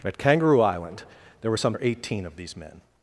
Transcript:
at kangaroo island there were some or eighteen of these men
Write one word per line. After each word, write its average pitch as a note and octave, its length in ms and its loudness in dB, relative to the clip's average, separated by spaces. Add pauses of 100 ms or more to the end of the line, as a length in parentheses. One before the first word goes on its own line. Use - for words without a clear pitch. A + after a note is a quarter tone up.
at - 140 -4
kangaroo D3+ 440 4
island F2+ 420 -2 (380)
there A2+ 100 -2
were A2 60 0
some A2 200 0
or A2 100 -8
eighteen A#2 440 -4
of D#2+ 120 -12
these F2 200 -14
men D#2+ 240 -18 (220)